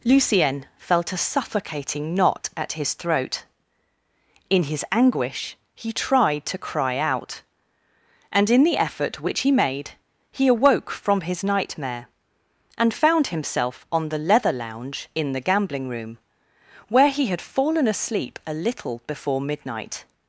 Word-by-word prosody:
Lucien 195 - +4
felt 175 +1 0
a - - -4
suffocating 160 - -2
knot 185 -1 +2
at - - -3
his - - -2
throat. - - -2 1.1
In 190 -2 +4
his 150 -1 -3
anguish 250 +5 +1 0.2
he 225 -1 -6
tried 220 - +2
to 185 - -3
cry 130 -8 -2
out; - - -2 0.9
and 200 +2 +4
in 250 +4 +7
the 335 - +3
effort - - -2
which - - -1
he 275 - +3
made 145 - +1 0.4
he 270 -1 +2
awoke 255 +3 +5
from 200 -1 0
his 180 +3 -4
nightmare, 145 -11 -2 0.7
and 230 -1 +3
found 315 -1 +4
himself 135 -6 -3
on 160 -1 0
the 155 0 -3
leather 200 +11 +3
lounge 120 +2 -8
in 150 -4 -2
the 130 -1 -4
gambling 185 -10 0
room, 115 -1 -8 0.7
where 265 +6 +6
he 280 0 0
had 180 -5 -3
fallen 300 +1 +1
asleep 215 0 -2
a 155 - -5
little 155 - -4
before 140 -2 -3
midnight. 135 -6 -6
180 Hz, 140 wpm, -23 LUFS, 140-235 Hz, 1.1 s, in